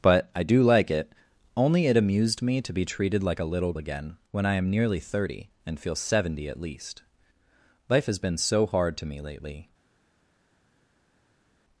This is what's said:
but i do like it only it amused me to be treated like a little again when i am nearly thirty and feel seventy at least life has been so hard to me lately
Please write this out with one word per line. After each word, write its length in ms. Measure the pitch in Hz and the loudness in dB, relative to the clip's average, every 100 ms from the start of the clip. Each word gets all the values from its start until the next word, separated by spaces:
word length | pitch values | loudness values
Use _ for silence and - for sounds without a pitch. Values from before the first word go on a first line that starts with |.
but 300 | 95 90 - | 8 6 2
i 60 | 90 | -6
do 220 | 87 123 | 4 6
like 260 | 120 117 92 | 6 6 4
it 240 | 78 76 _ _ _ _ | -2 -2 _ _ _ _
only 300 | 117 139 170 | 0 2 2
it 100 | 156 | 4
amused 460 | 117 101 101 113 - | 4 4 2 0 -2
me 180 | 123 131 | -2 -4
to 120 | - | -4
be 120 | 92 | -4
treated 360 | 90 - 98 101 | -4 -2 -2 0
like 180 | 95 82 | -2 -2
a 120 | 80 | -4
little 220 | 90 87 82 | -2 -2 -4
again 400 | 73 71 78 87 _ | -8 -8 -10 -16 _
when 160 | 104 98 | -4 0
i 80 | |
am 160 | 98 92 | 0 0
nearly 300 | 104 117 95 | 0 0 -2
thirty 500 | - 101 95 55 - _ - | -4 -4 -4 -6 -16 _ -10
and 120 | 80 | -6
feel 180 | 87 78 | -6 -6
seventy 520 | - 107 90 76 73 | 0 0 0 -4 -8
at 120 | 65 | -8
least 420 | 82 65 - - _ _ _ _ _ _ _ _ - | -10 -10 -16 -18 _ _ _ _ _ _ _ _ 0
life 160 | 131 135 | 0 2
has 120 | 95 | -4
been 200 | 95 82 | -2 -2
so 280 | - 107 107 | 0 2 2
hard 300 | 95 87 78 | 0 0 -4
to 100 | 78 | -10
me 140 | 71 | -10
lately 480 | 73 73 76 71 82 _ _ _ _ _ _ _ _ _ _ _ _ _ _ _ _ _ _ _ _ _ | -12 -12 -12 -14 -18 _ _ _ _ _ _ _ _ _ _ _ _ _ _ _ _ _ _ _ _ _